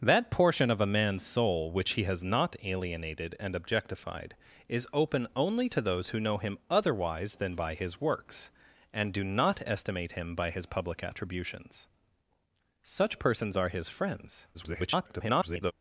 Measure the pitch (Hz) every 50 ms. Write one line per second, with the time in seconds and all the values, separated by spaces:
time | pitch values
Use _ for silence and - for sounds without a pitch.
0 | - 107 160 233 240 - - - 180 175 160 - 143 120 113 98 107 98 101 107
1 | 107 104 98 92 - - - 120 117 104 87 82 78 82 85 95 90 - - -
2 | 98 95 95 85 90 92 104 127 165 170 - - - 98 92 92 92 90 85 82
3 | 82 80 78 - 82 82 - - 104 95 90 87 85 - 113 107 - - - -
4 | - 87 87 82 82 80 - _ - - - - - - 117 120 120 - - 143
5 | 156 147 - 131 120 110 - 127 147 190 220 240 254 247 - 147 110 101 90 90
6 | 90 - - 110 107 110 107 101 - 104 98 - _ _ 170 202 214 175 123 101
7 | 87 82 80 80 92 104 - - 101 92 90 85 82 80 80 - 95 90 87 -
8 | 139 156 127 - - - - - - - _ _ - - _ _ _ _ - 110
9 | 104 104 92 101 98 95 95 113 143 185 202 - - - 107 - - - 98 90
10 | 87 85 - 92 85 85 85 87 87 85 - 95 87 - - 95 85 87 82 -
11 | - 87 - - 104 90 95 90 85 - - - - - - - - _ _ _
12 | _ _ _ _ _ _ _ _ _ _ _ _ _ _ _ _ _ - - -
13 | 190 220 - - - 131 110 - 113 104 92 98 92 90 90 90 82 - - -
14 | 190 202 - - - - - - - _ _ - - - 87 - 90 - - 185
15 | - - - 90 92 110 123 160 190 87 85 85 92 90 - _